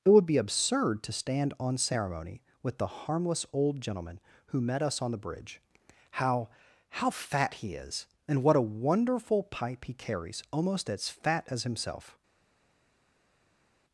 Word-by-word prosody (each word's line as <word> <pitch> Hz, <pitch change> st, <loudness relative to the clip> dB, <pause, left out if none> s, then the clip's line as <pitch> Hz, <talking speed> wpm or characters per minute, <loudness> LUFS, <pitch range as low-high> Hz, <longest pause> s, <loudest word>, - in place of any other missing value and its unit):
It -, -, +7 dB
would 210 Hz, -1 st, +12 dB
be 155 Hz, -4 st, +4 dB
absurd 110 Hz, -, +3 dB
to -, -, -6 dB
stand 135 Hz, +6 st, 0 dB
on 130 Hz, 0 st, -1 dB
ceremony 100 Hz, -10 st, -1 dB, 0.2 s
with -, -, -4 dB
the -, -, -4 dB
harmless 165 Hz, +1 st, 0 dB
old 140 Hz, 0 st, +2 dB
gentleman 90 Hz, -6 st, -7 dB, 0.3 s
who 140 Hz, -, -1 dB
met 125 Hz, +3 st, 0 dB
us 145 Hz, -4 st, +1 dB
on 125 Hz, -2 st, -2 dB
the 115 Hz, -, -3 dB
bridge. 100 Hz, -, -10 dB, 0.5 s
How 125 Hz, -3 st, +1 dB, 0.5 s
How -, -, +2 dB
fat -, -, +1 dB
he -, -, -8 dB
is! -, -, -6 dB, 0.2 s
and 145 Hz, -3 st, +2 dB
what 155 Hz, +3 st, +8 dB
a 140 Hz, -, +7 dB
wonderful 200 Hz, -, +2 dB
pipe 125 Hz, -10 st, -6 dB
he 130 Hz, -, -8 dB
carries 85 Hz, -8 st, -6 dB
almost 175 Hz, +1 st, 0 dB
as 100 Hz, -3 st, -2 dB
fat 160 Hz, +2 st, 0 dB
as 125 Hz, -3 st, -2 dB
himself!" 120 Hz, -3 st, -5 dB
130 Hz, 155 wpm, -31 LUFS, 115-155 Hz, 0.5 s, would